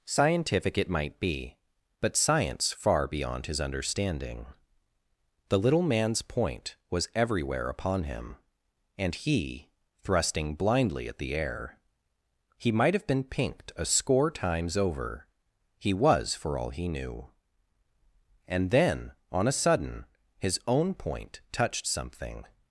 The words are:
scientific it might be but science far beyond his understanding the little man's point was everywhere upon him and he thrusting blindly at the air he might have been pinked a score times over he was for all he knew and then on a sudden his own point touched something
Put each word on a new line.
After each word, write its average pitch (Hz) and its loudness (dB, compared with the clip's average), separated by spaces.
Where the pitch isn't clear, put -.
scientific 147 2
it 98 0
might 76 -2
be 69 -4
but 110 0
science 120 2
far 78 2
beyond 64 -4
his 76 -2
understanding 67 -4
the 98 4
little 139 4
man's 110 2
point - -4
was 87 0
everywhere 71 0
upon 95 -2
him 58 -8
and 87 -2
he 76 -2
thrusting 78 0
blindly 95 0
at 57 -12
the 67 -4
air - -6
he 120 2
might 120 4
have 202 -4
been 135 2
pinked - -4
a 82 -2
score 135 4
times 85 0
over 69 -2
he - 2
was 95 4
for 73 -4
all 60 -2
he 78 -4
knew 64 -6
and 92 0
then 98 2
on 92 2
a 135 2
sudden 65 0
his 92 -2
own 160 2
point - -8
touched - -2
something 58 -6